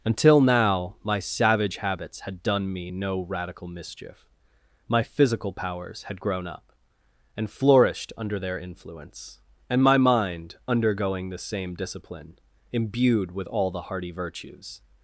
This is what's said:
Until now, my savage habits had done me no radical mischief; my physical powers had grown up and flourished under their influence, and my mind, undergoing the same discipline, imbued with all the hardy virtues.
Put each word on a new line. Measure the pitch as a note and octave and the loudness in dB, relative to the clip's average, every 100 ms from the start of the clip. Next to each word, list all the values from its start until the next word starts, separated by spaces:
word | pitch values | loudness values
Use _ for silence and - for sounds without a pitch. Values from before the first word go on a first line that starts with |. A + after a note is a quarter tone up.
Until | A2+ A2 D3+ D3+ | 0 4 8 8
now, | C3 A#2+ A2 F#2 F2+ - | 6 4 4 2 -4 -8
my | G#2 G#2 | -4 -4
savage | - - A2+ A2 G#2 - | -4 2 4 4 0 -2
habits | G2+ F#2 E2 - | -4 -4 -8 -12
had | - F#2 | -12 -6
done | - G2+ F#2+ | -2 -2 -2
me | F#2 F2 | -6 -6
no | F#2 G2 F#2 | -6 -4 -4
radical | F2 F#2 F2 - F2 | -4 -6 -6 -10 -12
mischief; | F2 D#2+ - F2+ - _ _ _ _ _ _ - | -12 -14 -14 -16 -18 _ _ _ _ _ _ -2
my | A#2 | -2
physical | A2+ - C3+ A2+ G2+ | -2 2 4 4 -4
powers | - F#2 F2+ F#2 - | -6 -8 -8 -10 -14
had | - F#2+ | -12 -6
grown | G2+ F#2 | -4 -4
up | F2+ - _ _ _ _ _ _ _ | -6 -10 _ _ _ _ _ _ _
and | - A2 | -8 -8
flourished | - C#3 C3+ G#2+ - - | 2 6 8 6 2 -12
under | - G#2+ G2+ | -8 -6 -4
their | F#2 F#2 | -4 -6
influence, | F2+ E2+ F2+ E2 C#2+ - - - _ _ _ | -8 -12 -14 -14 -16 -18 -20 -20 _ _ _
and | B2+ | 4
my | C3 C3+ | 6 6
mind, | B2+ B2 G2 E2+ E2 - - | 6 4 2 -4 -10 -14 -2
undergoing | A#2+ A2 G2+ G2 F#2+ F#2 | 2 2 0 -2 -2 -6
the | F2+ | -8
same | - G#2 F#2 | -6 -6 -6
discipline, | F2 F#2 F2+ - E2 E2 - _ _ _ | -6 -8 -8 -12 -14 -14 -20 _ _ _
imbued | B2 A2+ A2 B2+ A2+ F#2 | -4 -2 2 4 4 0
with | F2+ F#2 | -6 -4
all | A2+ F#2+ | 0 0
the | F2+ | -2
hardy | - F#2+ F2+ | -6 -6 -6
virtues. | F2 F2 - - - - - _ _ | -6 -8 -8 -16 -16 -18 -20 _ _